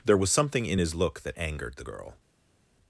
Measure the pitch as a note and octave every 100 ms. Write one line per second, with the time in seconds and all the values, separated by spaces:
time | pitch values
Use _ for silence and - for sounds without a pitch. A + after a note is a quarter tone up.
0 | - G2+ F#2+ - D3 C3 A2+ F#2+ E2+ E2
1 | F2 - D2+ D#2 D#2+ D2 A#1+ A#1+ A#1 G1+
2 | G1+ - _ _ _ _ _ _